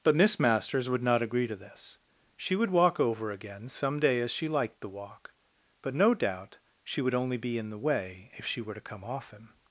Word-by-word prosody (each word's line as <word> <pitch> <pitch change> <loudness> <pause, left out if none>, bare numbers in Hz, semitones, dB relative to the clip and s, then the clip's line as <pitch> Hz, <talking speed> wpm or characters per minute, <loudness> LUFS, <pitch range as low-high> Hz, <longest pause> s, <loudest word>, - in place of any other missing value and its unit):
But 155 -1 +6
Miss 190 +7 +7
Masters 125 +3 +2
would 125 -1 0
not 120 -1 +4
agree 120 +1 0
to 110 - -6
this. 100 +1 -10 0.4
She 185 - -1
would 225 0 +1
walk 175 -1 +5
over 110 -2 0
again 100 +2 -10
some 135 +2 0
day 130 -5 +4
as 120 0 -1
she 160 - -1
liked 140 -8 -2
the - - -8
walk, 100 +1 -13 0.5
but 135 - -4
no 210 - +5
doubt 95 - -4 0.3
she - - -3
would 130 -1 0
only 125 0 0
be 120 0 -3
in 110 -2 -5
the 105 - -9
way 100 -5 -3
if - - -11
she 125 - -1
were 110 -1 -8
to 105 - -12
come 105 -3 -12
often. 115 -3 -9
120 Hz, 225 wpm, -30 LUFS, 105-135 Hz, 0.5 s, Miss